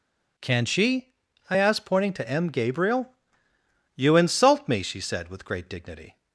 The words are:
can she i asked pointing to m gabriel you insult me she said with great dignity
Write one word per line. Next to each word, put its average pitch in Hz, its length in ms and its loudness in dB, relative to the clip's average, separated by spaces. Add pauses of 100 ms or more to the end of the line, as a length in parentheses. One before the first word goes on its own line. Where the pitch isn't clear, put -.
(420)
can 120 240 0
she 254 480 -2 (360)
i 190 80 0
asked 202 300 2
pointing 190 280 0
to - 160 -8
m 170 180 -2
gabriel 165 640 -2 (840)
you 143 200 4
insult 247 520 4
me 107 140 0
she - 180 -10
said 87 300 -6
with 92 160 -14
great 90 240 -8
dignity 82 460 -14 (200)